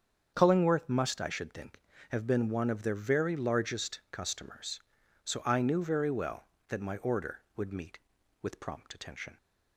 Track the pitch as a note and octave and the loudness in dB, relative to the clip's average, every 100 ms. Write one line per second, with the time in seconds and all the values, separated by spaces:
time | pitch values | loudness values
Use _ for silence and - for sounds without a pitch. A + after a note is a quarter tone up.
0 | _ _ _ - F3+ F#3 E3+ E3 - B2+ | _ _ _ 6 6 8 6 4 2 0
1 | C3 - D#2+ - G#2 - C#2+ - _ - | 0 -2 -6 -6 -8 -10 -16 -18 _ -20
2 | - A#2 A2+ B2 A2+ A2+ A#2 G#2+ A2 G#2 | -6 -4 2 2 2 0 0 0 -2 -4
3 | G#2+ C#3+ D#3+ E3 A#2+ A#2 A2+ A#2 - - | 2 2 2 0 2 2 2 -4 -6 -8
4 | _ - F#2 - - - - - _ _ | _ -8 -6 -6 -10 -12 -12 -12 _ _
5 | _ _ - A#2 A#2+ B2 B2+ E3 E3 D3+ | _ _ -8 -4 2 2 4 2 0 0
6 | D3 B2 D#2 A1 _ _ _ G#2 G2 G2+ | 0 0 -2 -6 _ _ _ -4 -4 -4
7 | B2 A#2 - - _ - G2+ F#2+ E2 - | 0 0 -2 -12 _ -6 -4 -4 -8 -16
8 | _ _ _ _ G2 - - D#2 - - | _ _ _ _ -8 -6 -8 -10 -14 -14
9 | - C#2+ - - _ _ _ | -12 -10 -12 -14 _ _ _